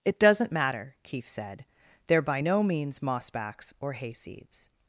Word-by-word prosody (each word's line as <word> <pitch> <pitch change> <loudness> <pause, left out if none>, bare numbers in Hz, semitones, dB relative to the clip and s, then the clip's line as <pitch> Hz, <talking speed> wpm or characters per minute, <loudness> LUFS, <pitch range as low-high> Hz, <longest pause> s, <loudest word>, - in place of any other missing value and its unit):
"It 195 - 0
doesn't 210 +1 +7
matter," 135 -4 -1
Keefe 125 -3 -9
said, 105 +4 -6 0.4
"they're 165 -2 +6
by 140 -2 -1
no 180 +9 +2
means 150 -8 -1
mossbacks 125 -5 -4
or 140 0 -5
hayseeds. 120 -2 -7
135 Hz, 145 wpm, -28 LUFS, 125-165 Hz, 0.4 s, doesn't